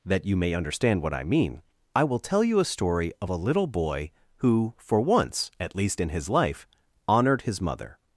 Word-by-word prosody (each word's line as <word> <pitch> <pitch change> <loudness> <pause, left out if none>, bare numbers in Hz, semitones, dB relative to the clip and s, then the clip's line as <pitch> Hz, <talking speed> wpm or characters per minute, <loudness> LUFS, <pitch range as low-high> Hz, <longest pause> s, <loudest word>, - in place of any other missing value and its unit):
That 95 -1 -1
you 100 -1 0
may 85 -2 0
understand 90 - 0
what 80 -2 -2
I 65 -3 -4
mean, - - 0 0.3
I 145 - +5
will 125 -6 0
tell 200 - +1
you 225 -3 +3
a 185 - +3
story 85 - -1
of 100 - -6
a 90 - -2
little 185 - +1
boy 80 - -4 0.3
who, 115 -2 +2
for 110 -1 +1
once, - - +2
at - - -6
least 100 0 -1
in - - -1
his - - -5
life, - - +1 0.4
honored 125 +2 +5
his 115 -7 -4
mother. - - -6
100 Hz, 205 wpm, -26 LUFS, 85-125 Hz, 0.4 s, I